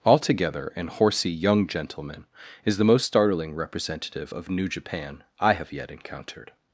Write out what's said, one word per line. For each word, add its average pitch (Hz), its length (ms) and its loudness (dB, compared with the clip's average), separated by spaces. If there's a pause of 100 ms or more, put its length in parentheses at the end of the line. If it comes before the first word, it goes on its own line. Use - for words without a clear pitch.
Altogether 80 720 2
an 87 120 -6
horsey 101 440 0
young 95 380 2
gentleman 76 580 -8 (380)
is 104 140 0
the 107 80 4
most 120 200 6
startling 87 520 2
representative 80 800 -8
of - 160 -12
"New 92 180 -2
Japan" 71 560 -10 (160)
I 104 140 4
have 80 180 -4
yet 67 180 -10
encountered. - 640 -16 (220)